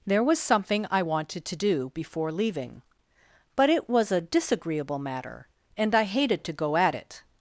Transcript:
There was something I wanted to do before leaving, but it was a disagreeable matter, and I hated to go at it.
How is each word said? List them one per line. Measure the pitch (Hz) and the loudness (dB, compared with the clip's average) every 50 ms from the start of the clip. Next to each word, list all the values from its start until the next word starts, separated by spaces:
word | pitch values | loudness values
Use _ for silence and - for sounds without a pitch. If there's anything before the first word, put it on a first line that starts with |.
| _ | _
There | 196 196 208 233 | 2 2 2 4
was | 285 330 311 | 4 2 0
something | - - 240 208 190 - 208 208 214 - | 2 2 2 2 2 0 -2 -2 -2 0
I | - 190 | 0 0
wanted | 180 160 156 156 156 - - 170 - | 0 0 -2 -2 -4 -6 -10 -12 -10
to | - 180 | -10 -8
do | 151 202 208 180 139 127 131 _ | -2 0 0 2 0 -2 -4 _
before | 165 156 - - 160 160 160 | -10 -10 -6 -4 -4 -4 -4
leaving, | 156 175 220 226 180 147 127 120 117 120 _ _ _ _ _ _ _ _ _ _ _ _ _ _ _ | -2 -2 -2 -2 -2 -4 -8 -8 -14 -20 _ _ _ _ _ _ _ _ _ _ _ _ _ _ _
but | - 269 277 | 2 4 4
it | 320 - - - | 4 2 0 2
was | 240 233 220 - | 2 2 2 2
a | 190 175 | 0 -2
disagreeable | 170 - - 339 320 - 233 185 - 165 160 - 135 143 143 139 | -2 2 0 0 2 2 -2 -2 -2 -4 -4 -4 -2 -4 -6 -4
matter, | 139 139 131 131 - 117 113 120 127 _ _ _ _ _ _ | -4 -6 -6 -6 -8 -10 -14 -16 -18 _ _ _ _ _ _
and | - 214 214 214 | -2 0 4 4
I | 226 220 | 2 2
hated | 190 196 262 285 240 202 - - | 2 0 0 2 2 0 -2 -2
to | - 156 | -10 -4
go | - 160 147 147 | -2 -2 0 4
at | 165 185 170 139 | 4 4 4 2
it. | 113 - _ - - _ _ _ _ | -2 -12 _ -20 -20 _ _ _ _